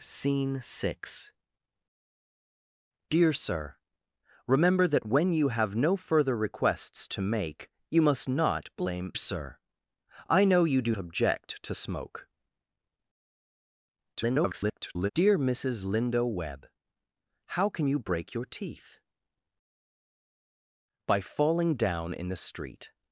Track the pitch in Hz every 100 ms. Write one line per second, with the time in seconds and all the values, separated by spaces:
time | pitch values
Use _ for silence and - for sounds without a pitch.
0 | - - 143 139 135 135 - - 90 -
1 | - - - _ _ _ _ _ _ _
2 | _ _ _ _ _ _ _ _ _ _
3 | _ 160 165 147 - 85 73 - _ _
4 | _ _ _ _ - 135 175 185 180 139
5 | 107 127 185 165 143 117 107 107 147 190
6 | - 160 135 117 107 - 117 90 - -
7 | - - 98 113 82 76 - _ _ 165
8 | 156 135 - 135 143 80 - - 92 90
9 | 92 - - 90 71 - _ _ _ _
10 | _ - - 180 202 180 170 131 117 107
11 | 87 - 110 - - - - - - 82
12 | 64 - - _ _ _ _ _ _ _
13 | _ _ _ _ _ _ _ _ _ _
14 | _ - 117 131 180 - 104 _ - 87
15 | 98 - 196 190 127 123 135 113 95 107
16 | 123 120 120 95 78 69 - _ _ _
17 | _ _ _ _ _ - 202 - 143 143
18 | 107 85 85 117 127 - 185 - - -
19 | _ _ _ _ _ _ _ _ _ _
20 | _ _ _ _ _ _ _ _ _ _
21 | - 101 - - 151 170 170 135 101 85
22 | 82 - 90 92 - - 69 - - _
23 | _